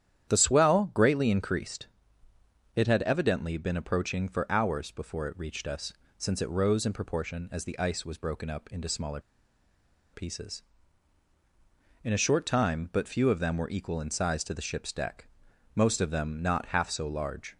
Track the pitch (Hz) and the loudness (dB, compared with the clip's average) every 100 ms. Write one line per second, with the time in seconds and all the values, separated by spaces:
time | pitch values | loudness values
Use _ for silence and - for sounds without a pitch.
0 | _ _ _ 107 - 135 156 180 202 - | _ _ _ 4 6 6 8 6 4 6
1 | 113 143 127 98 - 90 - - - _ | 6 6 4 2 2 -2 -2 -12 -16 _
2 | _ _ - _ _ _ _ - 110 110 | _ _ -20 _ _ _ _ 0 2 2
3 | 92 151 139 90 82 82 87 87 - 90 | 2 2 2 0 -2 -2 -2 -2 0 0
4 | 87 92 92 - - 104 107 76 - - | 0 -2 -2 -2 0 0 2 -2 -6 -10
5 | - 82 73 90 78 - 80 71 - - | -8 -6 -6 -6 -8 -6 -8 -6 -8 -14
6 | _ _ - 92 65 90 98 107 107 98 | _ _ -4 -2 -2 2 2 2 0 -4
7 | 95 82 80 85 87 90 - 85 90 85 | -4 -4 -4 -8 -8 -8 -8 -2 -2 -2
8 | 82 76 82 76 80 76 - 92 80 - | -8 -6 -6 -4 -6 -8 -8 -8 -6 -4
9 | 78 73 - _ _ _ _ _ _ _ | -4 -6 -12 _ _ _ _ _ _ _
10 | _ - 87 - 101 - _ _ _ _ | _ -10 -10 -8 -10 -12 _ _ _ _
11 | _ _ _ _ _ _ _ _ _ _ | _ _ _ _ _ _ _ _ _ _
12 | 120 104 - 151 - 123 101 80 87 101 | -2 0 4 2 2 2 2 0 -2 -2
13 | - - 131 90 85 82 82 95 90 82 | -2 2 2 2 0 -2 -2 -4 -4 -4
14 | 78 - 87 78 - 78 - 76 - - | -4 -2 -2 -2 -4 -6 -4 -6 -6 -6
15 | 58 - - _ - _ _ - 110 - | -6 -8 -20 _ -20 _ _ 2 2 4
16 | 87 80 76 78 87 87 - 90 87 - | 0 0 -2 -2 0 0 0 -2 0 -4
17 | 76 76 73 69 - | -4 -2 -4 -6 -14